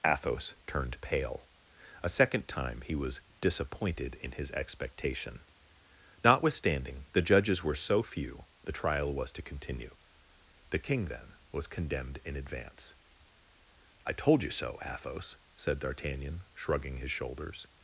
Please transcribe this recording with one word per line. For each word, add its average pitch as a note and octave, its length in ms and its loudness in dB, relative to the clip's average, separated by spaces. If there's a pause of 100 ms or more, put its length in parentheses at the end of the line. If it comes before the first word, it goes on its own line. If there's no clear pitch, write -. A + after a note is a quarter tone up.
Athos C#2+ 500 0 (100)
turned C2 360 -2
pale. C2 420 -2 (580)
A F2 80 0
second - 380 4
time A#1+ 340 -4
he - 140 -4
was C#2 260 0 (180)
disappointed - 760 0
in B1 160 -10
his C#2 200 -6
expectation. B1+ 920 -6 (840)
Notwithstanding D#2 880 4
the - 80 6
judges G2+ 420 6
were D2+ 120 0
so G2+ 260 4
few - 440 -6 (180)
the - 80 -6
trial D2 440 0
was C2+ 180 -4
to C#2+ 100 -10
continue; B1+ 540 -8 (760)
the D#2+ 100 0
king B2+ 260 -2
then, - 280 -10 (180)
was C#2+ 160 -2
condemned C#2 560 -4
in C#2+ 140 -6
advance. C2+ 560 -6 (1120)
"I - 80 -2
told D3 280 6
you - 80 -4
so, - 320 0
Athos," - 540 -6 (180)
said C#2+ 260 -2
D'Artagnan, C#2 640 -4 (100)
shrugging C#2 440 -2
his C2 140 -4
shoulders. - 560 -6 (160)